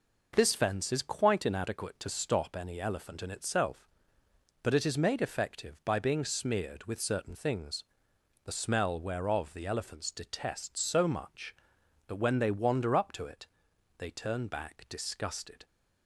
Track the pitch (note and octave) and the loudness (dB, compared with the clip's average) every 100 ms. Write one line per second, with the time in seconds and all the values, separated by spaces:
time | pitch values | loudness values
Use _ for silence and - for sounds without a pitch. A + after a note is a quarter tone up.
0 | _ _ _ - A3+ - G2 G2 - B2+ | _ _ _ 4 4 4 2 2 -2 -2
1 | - - G#3 G#3 A#2+ F#2+ F#2 G#2 G2 - | -2 4 6 6 2 0 -2 -4 -8 -8
2 | G2+ - - G#2+ D#2+ - F2+ F2 G#2 F2+ | -6 -6 2 2 2 -6 -8 -4 -2 -4
3 | - E2 F2+ - - F#3 A#2+ - _ _ | -8 -10 -8 -8 -2 0 0 -2 _ _
4 | _ _ _ _ _ _ B2 C#3+ D#3 C3+ | _ _ _ _ _ _ 2 4 2 2
5 | E3+ C4 - - G#2 - D#2 D2+ - G#2+ | 2 2 -2 0 -2 -4 -14 -6 0 2
6 | B2 D3+ C#3 - B2+ A2 D2 C#2+ - A2+ | 2 0 0 -2 0 0 -2 -8 -8 -6
7 | - G2 - E2+ D#3 G#2+ D2 - - _ | 0 -2 -2 -4 -2 -2 -4 -10 -12 _
8 | _ _ _ _ - - - A2+ F#2+ E2+ | _ _ _ _ -10 -6 2 4 4 0
9 | F2 F2+ F#2+ G#2+ D#2 E2+ F2 A2+ - D#2 | -2 -2 2 2 0 -6 -2 -2 -4 -10
10 | - - F2 - A2+ - - - - D#3+ | -10 -8 -10 -6 -6 -6 -8 -4 2 4
11 | F3 G#2 - - - - _ _ _ _ | 4 0 -6 -14 -16 -16 _ _ _ _
12 | - G2 A#2 B2+ A2+ G2+ A#2+ B2+ A#2+ D3 | -10 0 2 4 4 4 2 4 4 2
13 | G3+ - D2+ - - _ _ _ _ - | 2 -6 -10 -10 -20 _ _ _ _ -10
14 | F2 - G#2+ A#2+ A#2 D2+ D#2+ - - - | -10 -6 -2 -2 -2 -6 -8 -14 -14 -8
15 | - - G2 - - - - _ _ _ | -8 -4 -6 -6 -12 -18 -20 _ _ _